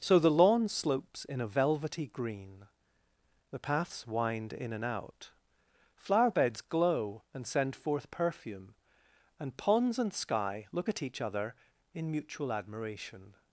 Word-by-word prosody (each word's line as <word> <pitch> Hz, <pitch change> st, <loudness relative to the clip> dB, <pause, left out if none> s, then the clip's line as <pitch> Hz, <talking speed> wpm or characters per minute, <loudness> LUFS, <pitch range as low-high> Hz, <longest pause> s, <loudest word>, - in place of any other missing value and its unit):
So 190 Hz, -, +8 dB
the 165 Hz, -1 st, +7 dB
lawn 205 Hz, +9 st, +7 dB
slopes 140 Hz, -9 st, -2 dB
in 135 Hz, -2 st, -6 dB
a 120 Hz, -, -1 dB
velvety 150 Hz, +7 st, +1 dB
green; 100 Hz, -6 st, -8 dB, 0.9 s
the -, -, -7 dB
paths 150 Hz, -2 st, -2 dB
wind 115 Hz, -1 st, -2 dB
in 120 Hz, -3 st, -6 dB
and 110 Hz, +1 st, -6 dB
out; 120 Hz, -5 st, -6 dB, 0.7 s
flower 230 Hz, +5 st, +4 dB
beds 120 Hz, -, +2 dB
glow 165 Hz, -11 st, +1 dB
and 130 Hz, -2 st, -8 dB
send 135 Hz, 0 st, 0 dB
forth 145 Hz, -2 st, -3 dB
perfume; 115 Hz, -, -4 dB, 0.7 s
and 135 Hz, -5 st, -7 dB
ponds 230 Hz, +4 st, +3 dB
and 225 Hz, -5 st, +1 dB
sky 105 Hz, -, -2 dB
look 180 Hz, +5 st, -2 dB
at 210 Hz, -8 st, -2 dB
each 130 Hz, -2 st, -6 dB
other 105 Hz, +3 st, -3 dB, 0.4 s
in 160 Hz, -1 st, -5 dB
mutual 150 Hz, -4 st, -4 dB
admiration. 105 Hz, -2 st, -8 dB
135 Hz, 140 wpm, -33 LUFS, 110-165 Hz, 0.9 s, So